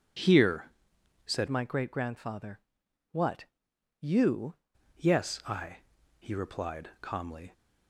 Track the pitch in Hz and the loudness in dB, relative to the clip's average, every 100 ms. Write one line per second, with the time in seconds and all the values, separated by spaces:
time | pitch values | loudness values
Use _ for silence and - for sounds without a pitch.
0 | _ - - 175 104 80 - _ _ _ | _ 0 6 8 6 0 -10 _ _ _
1 | _ _ - - 104 131 123 139 127 139 | _ _ -6 -4 -2 -2 -2 -4 -2 -4
2 | 123 117 117 107 107 98 _ _ _ _ | -4 -6 -8 -8 -12 -16 _ _ _ _
3 | _ 165 160 - - _ _ _ _ _ | _ -2 0 -2 -16 _ _ _ _ _
4 | 147 196 220 107 120 - _ _ _ _ | 0 4 4 2 -4 -12 _ _ _ _
5 | 165 160 - - - 98 85 - _ _ | 2 2 0 -10 -6 -6 -6 -14 _ _
6 | _ _ - 98 92 - 85 80 80 _ | _ _ -6 -4 -4 -4 -6 -6 -14 _
7 | - 92 87 80 92 _ _ _ | -8 -6 -6 -12 -16 _ _ _